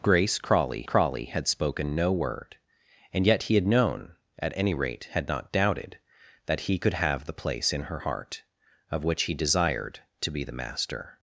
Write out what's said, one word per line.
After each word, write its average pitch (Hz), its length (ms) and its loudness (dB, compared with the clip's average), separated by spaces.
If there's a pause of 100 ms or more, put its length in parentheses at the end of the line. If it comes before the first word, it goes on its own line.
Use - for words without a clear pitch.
Grace 95 380 4
Crawley 65 440 2
Crawley 67 420 2
had 76 220 -4
spoken 73 480 -2
no 87 160 2
word, 69 460 -4 (560)
and 95 120 2
yet 107 180 4
he 110 120 2
had 92 100 4
known, 95 500 2 (220)
at 80 180 -4
any 98 180 2
rate 67 380 -2
had 78 160 -2
not - 240 -4
doubted, 95 460 0 (480)
that 78 160 0
he 95 160 0
could - 180 2
have 71 300 0
the - 80 -8
place - 380 -2
in 73 120 -4
her 76 160 -6
heart - 460 -6 (480)
of 76 120 -2
which 80 200 0
he 85 100 -2
desired 73 680 0 (200)
to - 100 -4
be 73 140 -4
the 60 80 -8
master. - 680 -8 (180)